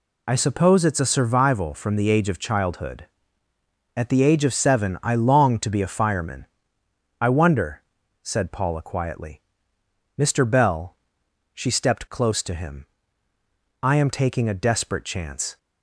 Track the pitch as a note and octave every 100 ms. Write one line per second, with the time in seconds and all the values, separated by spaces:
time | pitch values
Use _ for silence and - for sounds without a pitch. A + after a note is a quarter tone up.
0 | _ _ - B2 - - F3 F#3+ E3 C#3
1 | C3 - A#2 B2+ C3+ A#2 D#2+ - G#2+ G#2
2 | G#2 G#2+ G2+ F2 - G#2 F#2 E2+ C#2 B1+
3 | - _ _ _ _ _ _ _ _ -
4 | A#2+ C3 C3+ D#3+ C#3 - C#3+ B2+ G2+ F2+
5 | A#2 A#2+ A#2 C#3+ C3+ A2+ A2+ G2+ F#2+ -
6 | G#2+ F#2+ D#2+ C2 C2 _ _ _ _ _
7 | _ _ A#2+ C3 F3 C3+ D#2 - _ _
8 | _ _ - A2+ F#2 - F#2 E2 - F#2
9 | E2+ - D#2+ C#2+ _ _ _ _ _ _
10 | _ - D3 - B2 C3 A2 D#2+ F2 _
11 | _ _ _ _ _ - B2+ - C3+ A#2
12 | - - A#2 G#2 - E2 E2 C#2+ C#2 _
13 | _ _ _ _ _ _ _ _ B2+ D3
14 | C#3+ - C3 B2+ A2+ F#2+ A#2+ A2+ - G2
15 | - G2 D#2 C#2+ - - _ _